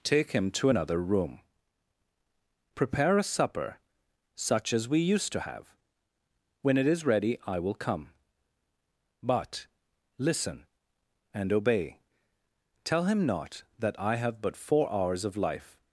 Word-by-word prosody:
Take 150 0 +3
him 95 -1 +1
to 135 +7 +3
another 85 -9 +2
room. 90 -8 -1 1.3
Prepare 175 +9 +3
a - - +4
supper 200 - -1 0.6
such 110 +2 0
as 115 +1 0
we 155 +2 +4
used 195 +3 +2
to - - -2
have. - - -11 0.9
When 135 -1 +4
it 135 +1 +3
is 165 0 +2
ready 110 -1 +2
I 95 -3 -2
will 95 +4 -2
come. 75 -7 -4 1.1
But, - - -2 0.5
listen, - - -1 0.7
and 100 0 -2
obey. 110 +2 +2 0.9
Tell 165 +2 +2
him 205 -4 +2
not 85 - -4
that - - -2
I 110 +3 0
have 120 -2 -3
but - - -3
four 150 0 +2
hours 90 -1 -1
of 105 - -4
life. - - -4
115 Hz, 135 wpm, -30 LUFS, 100-150 Hz, 1.3 s, a